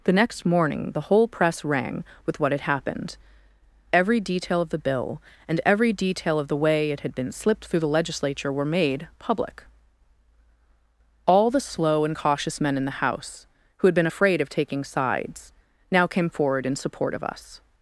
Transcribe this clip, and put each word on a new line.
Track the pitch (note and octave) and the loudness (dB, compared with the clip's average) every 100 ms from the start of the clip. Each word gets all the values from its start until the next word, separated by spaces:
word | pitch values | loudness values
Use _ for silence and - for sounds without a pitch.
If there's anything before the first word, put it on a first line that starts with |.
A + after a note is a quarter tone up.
The | - | 2
next | F#3 A#3+ - | 2 2 0
morning | F3+ F3 D#3 - - | 0 2 2 -2 -4
the | D3+ - | -6 2
whole | G3+ A#3 | 4 4
press | - E3+ E3 | 2 0 0
rang | D3 C#3 - - - - | -2 -2 -2 -8 -12 -8
with | - - | -8 -2
what | C#3+ | 0
had | C#3+ | 0
happened; | - C#3 - - - - - - _ _ _ _ _ | -2 -2 -4 -8 -10 -14 -20 -20 _ _ _ _ _
every | F3 F#3 A#3 | 2 4 0
detail | F#3+ F3+ - F3 | 0 -4 -2 -2
of | E3 | -2
the | D#3+ | -4
bill, | C3+ C3 - D#3 - - - | -2 -2 -4 -8 -14 -20 -4
and | E3 | 0
every | - G3+ A#3 | 2 4 2
detail | G3+ F#3 F3+ F3 D#3 | 2 -2 -2 0 0
of | C#3+ | 0
the | |
way | D3 D#3 D#3 D3+ | 0 2 2 0
it | C#3+ | -4
had | C3+ | -6
been | C3+ B2+ | -6 -6
slipped | - G#3 G#3+ | -2 0 0
through | - F3 | -2 -2
the | D#3 D#3 | 2 0
Legislature, | E3+ - C#3+ C#3 C#3+ | 0 -4 -4 -4 -4
were | C#3 | -2
made | C#3+ F3 D3+ C#3+ E3 _ | -2 0 0 -2 -8 _
public. | - G#3+ - - - _ _ _ _ _ _ _ _ _ _ _ _ _ _ _ - | -4 -2 -4 -8 -20 _ _ _ _ _ _ _ _ _ _ _ _ _ _ _ 4
All | F#3 A3+ | 6 6
the | C4+ | 0
slow | - - D#3+ D#3 | -2 -2 2 2
and | D3+ | 0
cautious | D#3+ D3+ C#3+ - - | 0 0 0 -2 -2
men | D3 C#3 | -2 0
in | |
the | C3+ C3+ | -4 -2
House, | C3+ - - - _ _ _ _ | -2 -2 -10 -20 _ _ _ _
who | F#3+ | 2
had | |
been | E3+ E3 | 4 0
afraid | - G3 E3+ | 2 2 2
of | C#3+ | 0
taking | - D3 C#3 | -2 -2 -4
sides, | C#3 D3+ C3 F2 - - - _ _ _ _ | -4 -2 0 -2 -4 -14 -20 _ _ _ _
now | F#3 F3 | 0 2
came | F#3+ E3+ | 0 -2
forward | - C#3+ C3+ C3 | 0 0 0 -2
in | C3+ | -4
support | C#3 - C3+ - | -8 -4 -6 -4
of | |
us. | - - - - _ _ | -8 -10 -20 -20 _ _